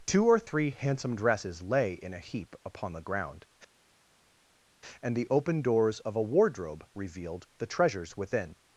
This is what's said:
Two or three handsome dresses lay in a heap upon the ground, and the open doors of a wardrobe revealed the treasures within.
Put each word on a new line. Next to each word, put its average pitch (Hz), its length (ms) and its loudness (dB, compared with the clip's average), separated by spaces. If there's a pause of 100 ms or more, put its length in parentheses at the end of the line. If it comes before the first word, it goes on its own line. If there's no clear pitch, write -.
Two 202 180 4
or 233 140 8
three 151 320 0
handsome 135 440 -2
dresses 104 460 0
lay 104 320 2
in 92 180 -10
a 90 80 -10
heap - 360 -10 (100)
upon 92 300 -8
the 80 80 -10
ground, 87 440 -6 (1600)
and 120 140 -2
the 120 160 -2
open 147 300 2
doors 113 400 4
of 107 120 -6
a 110 80 0
wardrobe 107 720 0
revealed 90 540 -10 (100)
the 117 80 -6
treasures 104 500 0
within. 98 380 -4 (220)